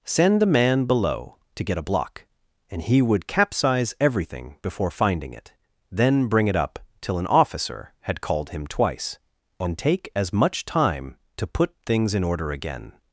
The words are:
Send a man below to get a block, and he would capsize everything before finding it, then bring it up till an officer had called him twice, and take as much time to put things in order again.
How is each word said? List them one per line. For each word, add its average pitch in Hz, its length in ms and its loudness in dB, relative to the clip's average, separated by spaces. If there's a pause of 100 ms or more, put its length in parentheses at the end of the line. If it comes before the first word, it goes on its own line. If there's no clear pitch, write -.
Send 202 380 4
a 214 40 6
man 131 400 4
below 85 500 0 (200)
to - 80 -6
get 82 140 -2
a 80 60 -4
block, 85 420 -4 (440)
and 92 120 -6
he 123 200 4
would 113 260 2
capsize 131 720 0
everything 80 640 -2
before 92 300 -2
finding 82 420 0
it, - 200 -18 (380)
then 127 360 2
bring 107 200 4
it 98 80 0
up 78 240 -2 (220)
till 92 180 -2
an 90 80 -2
officer - 760 -2
had - 200 -6
called 76 280 -2
him 76 180 -8
twice, - 520 -2 (400)
and 87 200 -2
take 170 380 -2
as 98 180 -2
much 117 320 0
time 76 520 -2 (200)
to - 100 -4
put - 260 0 (120)
things 110 300 2
in 95 80 0
order 80 280 -2
again. 65 420 -8 (200)